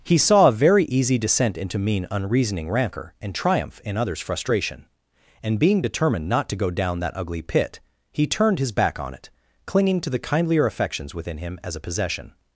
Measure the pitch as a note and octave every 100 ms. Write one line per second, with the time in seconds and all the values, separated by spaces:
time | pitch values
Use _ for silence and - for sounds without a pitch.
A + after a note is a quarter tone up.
0 | - E3+ - G#3 D#3+ A2 D3+ G3+ - C3
1 | B2+ B2+ A2 - A#2+ E2 F#2 G2+ G2+ G2+
2 | F2+ G2+ G2 B2 A2+ F#2 D#2+ A2+ A#2 -
3 | - _ G#2 - F#3 F3 D2 - G#2+ G2+
4 | A#2 D#2+ - E2+ - A2 - C#2+ - _
5 | _ _ _ _ A2 G#2+ E3 G3+ A#2+ -
6 | D#3+ F#2+ D#2+ B2 C#3 F#2+ F#2+ F2+ F2+ F2
7 | F2 F#2 F2 E2+ - D#3 F2+ - _ _
8 | _ - D3+ - A3 E3 B2+ G#2+ F#2 -
9 | C2+ C2 - _ _ _ - G3 F#3+ F#3
10 | - B2 - D3+ E3+ D#3+ A#2+ - G2+ -
11 | C#2+ E2+ E2+ D#2 E2+ F2+ - D#2+ - F2
12 | F2+ - A1+ _ _